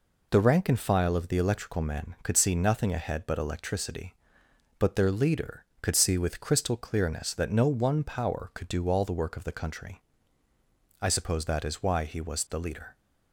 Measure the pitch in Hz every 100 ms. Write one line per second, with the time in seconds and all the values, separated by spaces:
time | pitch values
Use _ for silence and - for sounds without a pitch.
0 | _ _ _ 104 113 160 185 131 - 98
1 | 87 87 87 92 90 104 - 87 78 73
2 | 85 - - - 101 87 98 113 104 80
3 | - 78 - 78 76 80 - 104 - 80
4 | 87 _ _ _ _ _ _ _ 101 -
5 | 95 98 147 160 - - _ _ - 87
6 | - 90 87 - - 147 - 120 - 107
7 | 87 78 - - 78 107 135 127 123 151
8 | 143 - 98 - - - 87 90 87 92
9 | 98 85 82 - 80 - 80 - 87 -
10 | _ _ _ _ _ _ _ _ _ _
11 | 98 - - 80 78 78 76 - 95 87
12 | 78 82 78 78 - 80 85 73 - _
13 | _ _ _